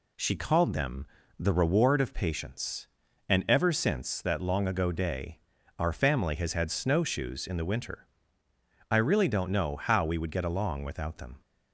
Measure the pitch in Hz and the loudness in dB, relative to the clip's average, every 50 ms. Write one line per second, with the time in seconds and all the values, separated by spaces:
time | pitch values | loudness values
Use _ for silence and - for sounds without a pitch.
0 | _ _ _ - - - 101 87 - - 156 170 175 123 87 85 71 64 64 67 | _ _ _ -8 -4 -4 -2 -4 0 2 4 4 4 4 2 -2 -2 -2 -4 -8
1 | 71 - _ _ _ _ _ - 87 98 82 87 85 82 87 104 120 131 143 139 | -10 -10 _ _ _ _ _ 0 0 2 4 4 4 6 6 4 4 4 4 2
2 | 135 - - - 101 82 78 - - - - - - - - - - _ _ _ | 0 -2 0 -2 0 0 -2 -4 -8 -10 -12 -10 -10 -10 -10 -12 -14 _ _ _
3 | _ _ _ _ _ - 98 92 - - 120 139 170 180 160 - - 113 78 65 | _ _ _ _ _ 2 2 2 4 2 2 4 4 2 0 0 0 -2 -2 -2
4 | 65 - - - - 90 82 73 90 92 92 101 101 95 90 92 92 90 85 87 | -6 -8 -10 -6 -2 -2 -2 -2 0 0 0 2 0 0 0 0 0 0 0 0
5 | 92 87 67 65 69 - - _ _ _ _ _ _ _ _ - 85 85 80 - | -2 -2 -2 -4 -6 -10 -12 _ _ _ _ _ _ _ _ -2 -2 -2 0 2
6 | - 139 151 131 95 80 76 73 87 82 - 87 85 82 - - - 131 139 170 | 2 2 2 2 0 0 0 0 -2 -2 0 -2 -2 -2 -4 -4 0 0 0 0
7 | 165 - - - 67 60 65 67 - - 92 82 82 85 107 117 117 - - - | 0 -2 -4 -4 -6 -6 -6 -8 -6 -6 -4 -4 -2 -2 -2 -4 -4 -8 -12 -14
8 | _ _ _ _ _ _ _ _ _ _ _ _ _ _ _ _ _ _ 113 110 | _ _ _ _ _ _ _ _ _ _ _ _ _ _ _ _ _ _ 2 2
9 | 113 131 196 214 202 135 107 98 92 92 95 101 87 76 73 73 - - 113 101 | 4 4 4 2 2 2 2 0 0 2 0 0 0 0 -2 -4 0 0 2 2
10 | 85 80 85 82 80 80 - 92 87 85 87 95 107 95 73 69 71 69 71 - | 2 0 0 -2 -2 -2 -2 -2 -2 0 -2 -2 -2 -2 -2 -4 -6 -6 -6 -6
11 | 78 78 82 - 71 62 64 - _ _ _ _ _ _ | -6 -6 -6 -10 -14 -14 -14 -18 _ _ _ _ _ _